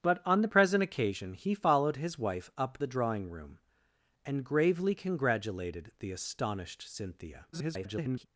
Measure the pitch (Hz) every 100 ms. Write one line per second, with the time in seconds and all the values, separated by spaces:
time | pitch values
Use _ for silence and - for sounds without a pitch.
0 | 170 180 185 196 214 202 190 196 196 -
1 | 107 98 92 95 190 202 170 143 147 139
2 | 165 160 107 92 - - 131 - 139 127
3 | 117 107 90 82 73 67 _ _ _ _
4 | _ _ - 139 123 151 165 175 196 196
5 | 190 170 131 110 107 92 90 85 80 _
6 | 101 92 - - 117 101 82 - - -
7 | 98 85 85 69 - 165 156 156 95 113
8 | 135 127 -